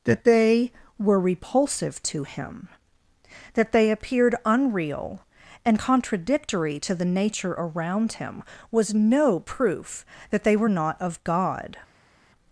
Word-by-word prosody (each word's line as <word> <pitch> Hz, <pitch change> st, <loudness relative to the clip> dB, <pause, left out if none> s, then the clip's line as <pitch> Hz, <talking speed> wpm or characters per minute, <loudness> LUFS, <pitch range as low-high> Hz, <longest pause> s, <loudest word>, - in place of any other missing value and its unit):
That 115 Hz, -1 st, +1 dB
they 230 Hz, +1 st, +5 dB, 0.3 s
were 205 Hz, -2 st, +3 dB
repulsive 185 Hz, -, -1 dB
to -, -, -3 dB
him, -, -, -12 dB, 0.9 s
that 225 Hz, -2 st, +1 dB
they 220 Hz, -2 st, +5 dB
appeared 240 Hz, +2 st, +2 dB
unreal, 210 Hz, -, -1 dB, 0.4 s
and 225 Hz, -2 st, +4 dB
contradictory 220 Hz, -, -1 dB
to 195 Hz, +6 st, -3 dB
the 180 Hz, 0 st, -3 dB
nature 190 Hz, -1 st, -1 dB
around 175 Hz, +6 st, -3 dB
him, -, -, -11 dB, 0.3 s
was 225 Hz, -3 st, +1 dB
no 230 Hz, +8 st, +4 dB
proof -, -, -4 dB, 0.2 s
that 210 Hz, -1 st, -1 dB
they 215 Hz, -1 st, +5 dB
were 225 Hz, +1 st, +2 dB
not 160 Hz, -6 st, -1 dB
of 180 Hz, -3 st, -6 dB
God. 175 Hz, +1 st, -3 dB
215 Hz, 125 wpm, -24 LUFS, 180-230 Hz, 0.9 s, they